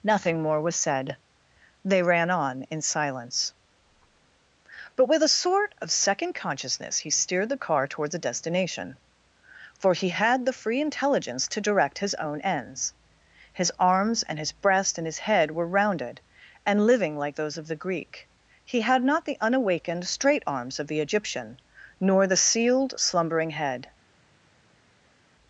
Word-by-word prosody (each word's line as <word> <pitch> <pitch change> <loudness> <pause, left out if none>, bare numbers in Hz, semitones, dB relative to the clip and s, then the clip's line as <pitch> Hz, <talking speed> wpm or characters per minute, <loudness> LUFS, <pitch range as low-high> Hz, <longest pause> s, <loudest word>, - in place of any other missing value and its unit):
Nothing 190 -6 +1
more 155 -1 0
was 170 +2 -2
said. 135 +1 -1 0.7
They 190 -1 +4
ran 175 0 +3
on 135 -7 -2
in 155 0 -6
silence. 135 -5 -1 1.4
But 255 - +5
with 315 +4 +3
a 315 -3 +6
sort 395 +3 +1
of - - -7
second 340 - +2
consciousness 135 - -3
he 155 - -4
steered 185 +7 +2
the 280 -1 -4
car 150 -5 +1
towards 150 +2 -5
a 170 - -7
destination. 165 +8 -3 0.8
For 190 -2 +3
he 185 +2 -2
had 225 +8 +2
the 260 0 -2
free 235 +6 -2
intelligence 270 - -1
to 215 - -4
direct 200 -8 +1
his 200 0 -2
own 150 -1 -6
ends. 140 - -3 0.6
His 180 -2 0
arms 195 +6 +3
and 155 -8 -8
his 155 -1 -3
breast 195 -1 +2
and 165 - -6
his 160 -1 -6
head 210 -8 +2
were 170 +2 -3
rounded 195 -8 0 0.4
and 205 +1 +3
living 230 - +3
like 145 -1 -5
those 155 0 -5
of 160 -1 -12
the 160 - -5
Greek, 185 +4 -8 0.4
he 240 -3 -1
had 255 +3 +3
not 305 +5 +2
the 285 -4 -6
unawakened 185 - 0
straight 280 +8 +2
arms 130 -1 -5
of 150 -1 -6
the 155 0 -3
Egyptian, 145 - -3 0.4
nor 195 0 +4
the 190 0 +1
sealed, 250 +7 +4
slumbering 165 -2 +1
head. 140 -4 -5
180 Hz, 155 wpm, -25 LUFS, 150-215 Hz, 1.4 s, a